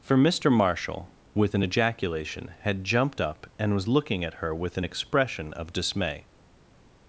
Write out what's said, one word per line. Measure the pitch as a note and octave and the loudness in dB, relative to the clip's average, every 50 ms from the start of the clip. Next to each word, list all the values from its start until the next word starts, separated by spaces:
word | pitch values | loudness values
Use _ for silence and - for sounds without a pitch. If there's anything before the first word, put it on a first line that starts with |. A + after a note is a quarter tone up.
For | _ - C3+ | _ 4 6
Mister | C3 C#3 D#3+ F3 - - D3+ | 6 6 6 4 2 2 4
Marshall, | B2 A2 G2+ F2+ E2+ - - - D#2+ E2 F2+ - - _ _ - _ | 4 6 4 4 2 -2 -4 -8 -8 -8 -10 -14 -18 _ _ -4 _
with | G#2 G#2+ G2 - | 2 2 4 4
an | G2 | 2
ejaculation, | G2 F#2 - A#2 A2+ A#2 A2+ - - F2 E2 D#2 D#2 - - F2+ F2+ F2 F2 - | 0 2 2 2 2 2 0 -2 -4 -2 -2 -4 -6 -6 -10 -10 -12 -14 -16 -4
had | - G#2+ G2 F#2+ F#2 | -4 -2 -2 -2 -2
jumped | F#2+ G#2+ A#2+ C3 C#3+ - - | 0 2 2 2 2 0 -2
up | F2+ D#2+ D#2+ - - - _ - | -4 -4 -4 -8 -16 -20 _ -2
and | A2 G#2 | 0 0
was | G2+ G2 F#2+ | 0 0 0
looking | A2+ B2 D3 D3 - A2+ F2+ E2+ | 2 2 2 2 0 -4 -2 -2
at | E2 - | -4 -6
her | - E2+ D#2+ D#2+ | -6 -6 -4 -4
with | E2 F2 F2 - | -4 -4 -4 -4
an | F#2+ | -4
expression | F2+ E2 - - - - - C#3 C3 A#2+ - - D#2 D#2 | -6 -4 -6 -8 -6 -2 0 0 0 0 -2 -10 -10 -10
of | D2 - E2+ E2+ | -10 -10 -12 -6
dismay. | - F#2 E2+ - - G2+ F#2 D#2+ C#2+ D2 - _ _ _ _ _ _ _ _ _ _ _ _ - _ _ _ | -4 -4 -4 -2 -2 -2 -2 -2 -4 -8 -14 _ _ _ _ _ _ _ _ _ _ _ _ -20 _ _ _